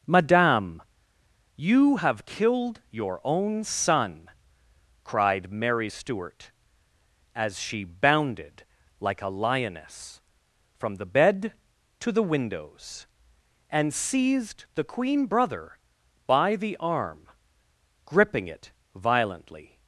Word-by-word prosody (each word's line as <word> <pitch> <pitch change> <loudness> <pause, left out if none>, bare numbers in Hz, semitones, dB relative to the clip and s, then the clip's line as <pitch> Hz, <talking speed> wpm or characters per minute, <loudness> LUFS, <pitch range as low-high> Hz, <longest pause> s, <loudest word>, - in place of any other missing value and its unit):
madame, 155 - +5 0.7
you 265 - +5
have - - -1
killed 240 +1 -1
your 105 -4 -6
own 200 +10 -1
son," 115 - 0 0.7
cried 95 -2 0
Mary 115 +1 -1
Stuart 100 - -10 0.8
as 110 -5 -4
she 105 -3 -5
bounded 130 - +1 0.4
like 100 0 -3
a 100 - -4
lioness 105 -3 -4 0.6
from 105 -3 -6
the 105 +1 -10
bed 200 - +3 0.5
to 235 - -2
the 225 - +3
windows 130 - -5 0.6
and 150 0 +1
seized 260 - -1
the 155 - -2
queen 270 - -1
brother 245 +3 -1 0.5
by 205 +3 +4
the 215 -3 -5
arm, 145 - -4 0.8
gripping 200 - +3
it - - -16 0.2
violently. 95 - -2
140 Hz, 100 wpm, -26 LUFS, -, 0.8 s, madame